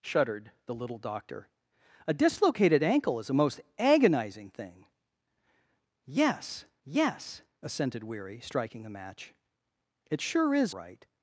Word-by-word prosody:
shuddered 105 0 -1
the 125 - -7
Little 120 0 -9
Doctor. 105 -1 -10 0.6
"A - - +2
dislocated 285 - +4
ankle 230 - +2
is 110 - -11
a 135 - 0
most 145 -1 +2 0.2
agonizing 160 - +4
thing." 95 +1 -16 1.2
"Yes 300 +2 -1 0.2
yes," 315 +1 -2 0.2
assented 125 -7 -4
Weary, 105 -1 -11
striking 115 -2 -6
a 110 - -14
match, 95 -2 -14 0.8
"it 155 - -3
sure 320 -4 +1
is, 265 - +2
right." - - -16
125 Hz, 125 wpm, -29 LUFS, -, 1.2 s, dislocated